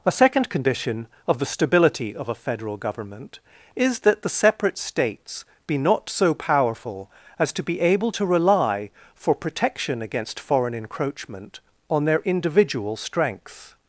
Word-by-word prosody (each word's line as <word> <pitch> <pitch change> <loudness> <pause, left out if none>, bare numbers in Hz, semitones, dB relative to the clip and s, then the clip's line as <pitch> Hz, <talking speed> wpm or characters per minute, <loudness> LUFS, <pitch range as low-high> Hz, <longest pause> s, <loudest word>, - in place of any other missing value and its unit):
A - - +3
second 260 0 +4
condition 120 -3 -2 0.2
of - - +3
the 140 - -2
stability 155 -8 +2
of 140 - -8
a 120 - -2
federal 110 -2 -6
government 105 -1 -9 0.4
is 250 -2 +1
that 210 0 +3
the - - -2
separate 215 -2 +2
states - - -4 0.2
be 150 - 0
not 170 +11 +1
so 180 -5 +3
powerful 115 -10 -1 0.3
as - - 0
to - - -3
be 170 - -4
able 200 +7 +3
to 200 0 -2
rely 175 - +2 0.3
for - - +1
protection 115 - -3
against 110 +1 -6
foreign 125 -4 0
encroachment 115 -3 -8 0.3
on 150 -2 +1
their 155 0 +3
individual 170 - +1
strength. - - -5
145 Hz, 145 wpm, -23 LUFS, 115-185 Hz, 0.4 s, second